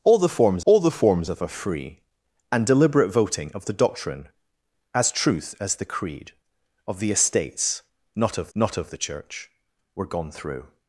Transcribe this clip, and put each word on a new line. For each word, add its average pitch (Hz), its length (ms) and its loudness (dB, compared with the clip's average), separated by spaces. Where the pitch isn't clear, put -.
All 226 140 6
the 180 120 2
forms 95 360 2
all 208 140 6
the 170 120 4
forms 90 380 2
of 85 120 -6
a 85 60 -4
free 76 520 -8
and 117 140 0
deliberate 139 440 4
voting 95 440 0
of 101 120 -12
the 107 80 -6
doctrine 76 560 -2
as 123 160 0
truth - 480 -2
as 98 160 -4
the 98 100 -8
creed - 460 -10
of 95 120 -8
the 107 120 -2
estates, - 720 -2
not 110 220 0
of 85 180 -8
not 110 220 -2
of 85 140 -8
the 76 60 -12
Church, - 540 -12
were 95 120 -6
gone 82 240 -6
through. 67 360 -10